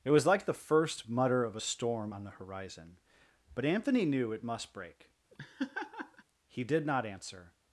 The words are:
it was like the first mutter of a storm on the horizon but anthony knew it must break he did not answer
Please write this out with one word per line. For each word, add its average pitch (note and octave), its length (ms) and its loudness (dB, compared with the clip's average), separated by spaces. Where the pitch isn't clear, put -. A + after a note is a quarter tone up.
it C#3 80 2
was D3 140 8
like G3 200 6
the - 80 0
first D#3 560 0
mutter B2+ 340 4
of G#2+ 120 -4
a A2 60 -8
storm A2 540 -2
on G2+ 160 -8
the G2 60 -12
horizon F#2 680 -12
but B2 100 -2
anthony A3 400 2
knew C3+ 300 2
it A2 100 -8
must A#2 300 -8
break F2 340 -14
he B2+ 200 -8
did D3+ 200 0
not C3 200 0
answer F#2 480 -14